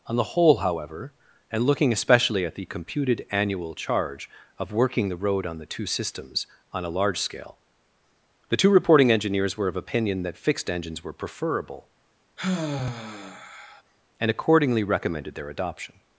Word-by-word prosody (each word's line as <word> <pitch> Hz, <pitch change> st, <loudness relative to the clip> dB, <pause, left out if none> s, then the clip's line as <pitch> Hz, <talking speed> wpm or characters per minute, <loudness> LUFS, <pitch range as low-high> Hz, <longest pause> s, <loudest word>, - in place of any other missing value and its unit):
On 115 Hz, -, -3 dB
the 120 Hz, -3 st, -1 dB
whole, 165 Hz, -4 st, +7 dB
however, 85 Hz, -6 st, -4 dB, 0.4 s
and 115 Hz, +2 st, -1 dB
looking 145 Hz, -1 st, +3 dB
especially 115 Hz, -3 st, +4 dB
at 85 Hz, -, -7 dB
the 95 Hz, -, -8 dB
computed 120 Hz, -, -3 dB
annual 100 Hz, -5 st, -1 dB
charge -, -, -3 dB, 0.3 s
of 105 Hz, -, -7 dB
working 120 Hz, -2 st, +1 dB
the 90 Hz, -, -5 dB
road 100 Hz, 0 st, -1 dB
on 85 Hz, -2 st, -6 dB
the 80 Hz, -, -12 dB
two -, -, -7 dB
systems 65 Hz, -, -3 dB, 0.2 s
on 90 Hz, -, -5 dB
a -, -, -5 dB
large 95 Hz, +1 st, 0 dB
scale, -, -, -5 dB, 0.9 s
the -, -, +1 dB
two 195 Hz, -, +6 dB
reporting 160 Hz, -9 st, +7 dB
engineers 100 Hz, -3 st, +1 dB
were 100 Hz, -2 st, -1 dB
of 90 Hz, -, -3 dB
opinion 100 Hz, -6 st, -2 dB
that 90 Hz, -1 st, -6 dB
fixed -, -, -1 dB
engines 85 Hz, -2 st, -5 dB
were -, -, -9 dB
preferable, -, -, -6 dB, 2.3 s
and 110 Hz, 0 st, +2 dB
accordingly 125 Hz, -3 st, +4 dB
recommended 85 Hz, -7 st, -3 dB
their 75 Hz, -, -9 dB
adoption. 75 Hz, -, -8 dB
100 Hz, 150 wpm, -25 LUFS, 90-120 Hz, 2.3 s, whole